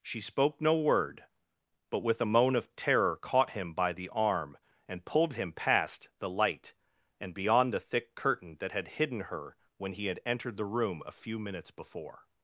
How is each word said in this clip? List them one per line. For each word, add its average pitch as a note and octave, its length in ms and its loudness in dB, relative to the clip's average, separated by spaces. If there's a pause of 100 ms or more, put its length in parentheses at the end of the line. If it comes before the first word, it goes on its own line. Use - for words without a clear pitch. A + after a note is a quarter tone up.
She - 200 -8
spoke - 380 0
no D#3 160 4
word, A2 500 2 (640)
but G#2+ 80 0
with A2+ 220 0
a A#2 40 4
moan A#2+ 300 6
of - 200 -2
terror G#2+ 420 2
caught - 340 2
him F2 220 -6
by F2+ 200 0
the F2 160 -8
arm F#2+ 480 0 (300)
and F2+ 180 -10
pulled D#3 300 2
him F#2+ 180 -4
past - 560 0 (100)
the G2 100 -6
light F#2+ 440 0 (460)
and F#2 140 -8
beyond A2+ 400 4
the F#2 60 0
thick - 360 -4
curtain F2+ 440 -2
that F#2+ 120 -6
had F#2+ 240 -6
hidden C3 260 -2
her D2+ 340 -8 (220)
when G2 160 -4
he G2+ 120 -6
had F2+ 180 -2
entered A#2+ 320 -4
the G#2+ 100 -4
room G2+ 400 -2
a - 60 -10
few A2 260 -8
minutes G2 320 -8
before. - 560 -14 (180)